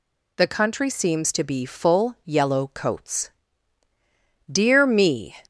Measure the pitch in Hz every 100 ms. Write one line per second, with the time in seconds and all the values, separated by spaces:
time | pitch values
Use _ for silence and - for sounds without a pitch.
0 | _ _ _ - 180 - 214 214 277 -
1 | 175 160 160 - 143 131 127 - 170 180
2 | 240 240 - 147 139 135 135 - 131 95
3 | - - - _ _ _ _ _ _ _
4 | _ _ _ _ - 139 226 269 277 214
5 | 190 123 85 -